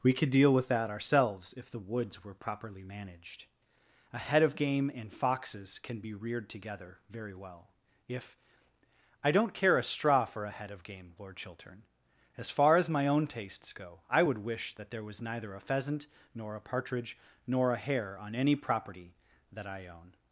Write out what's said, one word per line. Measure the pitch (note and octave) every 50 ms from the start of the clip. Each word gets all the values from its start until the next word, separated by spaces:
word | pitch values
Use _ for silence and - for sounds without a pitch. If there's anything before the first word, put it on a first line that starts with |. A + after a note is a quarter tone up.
| -
We | B2+ B2+
could | - D#3+ C3+
deal | C3+ C3+ C#3 C#3+
with | C3+ C3 B2+ -
that | B2+ A2+ A2+ G#2+
ourselves | G#2 G#2 - - D3 C#3+ C3 A2 G2 F#2+ F2+ - -
if | B2+ A2 -
the | - A2+
woods | F#2+ F#2+ A2+ B2 A#2 G2+ - - -
were | G#2 F#2+
properly | _ - A2+ G#2+ - - A2 G2 F#2+
managed. | F#2+ F#2+ G2 G2+ G2+ F#2+ F2 E2+ E2+ - - - - _ _ _ _ _ _ _ _ _ _ _ _ _ -
A |
head | A#2+ - - C#3 D#3
of | D#3+ D3 -
game | - D3 C#3+ C#3 C#3 C#3 C#3 -
and | B2 A2 G#2 -
foxes | - - B2+ C3 B2+ - - - G2+ G2 G2 - -
can | - - A#2+ G#2+
be | G2 A2 G#2+
reared | G2+ A2 A#2 A#2 A#2+ G#2+ -
together | - G#2 F2+ G#2+ G#2 F#2+ F#2+ F2+ F#2 _ _ _
very | G2+ A#2 A2 G#2 F#2+
well, | F#2 G2 F#2 F2+ E2+ E2+ _ _ _ _ _ _ _ _
if" | - B2 B2+ - - - _ _ _ _ _ _ _ _ _ _ _ _ _ _ _ _ _ -
"I | D3
don't | D3+ G3+ A#3 G#3+ -
care | - F#3+ F#3+ E3
a | C3 A2+
straw | - - - - D3+ C#3 C3 A#2
for | - - A2 G#2
a | G#2 -
head | - G#2+ G2
of | G2+ F#2+ -
game, | - G2 F#2+ F2+ F2+ E2+ -
Lord | G2+ F#2+ F#2
Chiltern. | - - F#2+ E2+ - - - F#2 G2+ A2 _ _ _ _ _ _ _ _ _ _
As | - - -
far | - - C#3+ D3+ D#3+
as | F3+ E3+ C#3
my | D#3+ C#3+ C#3
own | C#3+ C#3+ D3+ D#3
tastes | - - A#2+ G2+ F#2+ - - - - -
go, | - G2 F2 E2+ - _ -
I | B2 D3+
would | F3 D#3 B2
wish | G#2+ G2+ A2 - - - - -
that | - G#2 _
there | - A2+ G#2+
was | G#2+ G2+ -
neither | A#2 A2+ A2+ A#2+ G#2+ G#2 F#2+
a | G2
pheasant | - - C3+ C3+ B2+ C#3+ D3+ D3 - _ _ - - _
nor | _ A2+ A2 G#2+ G#2+
a | G#2
partridge | _ - - B2+ C3 - C3 B2 A2+ - - _ _ - _ _ _ -
nor | B2+ B2+ B2+ B2+
a | A#2+ A2+
hare | G#2+ C3+ C#3 B2 G#2 F#2+ G2 F#2
on | G#2 G#2 A2
any | B2 C3+ C#3+ D3
property | C#3+ - - A#2+ A2 - - F2+ F2+ F2 F2 _ _ _ _ _ _ _ _
that | - G#2+ G2
I | G2 F#2+ G2 F#2 F2+
own. | E2+ E2 E2+ F2+ F#2 _ _ _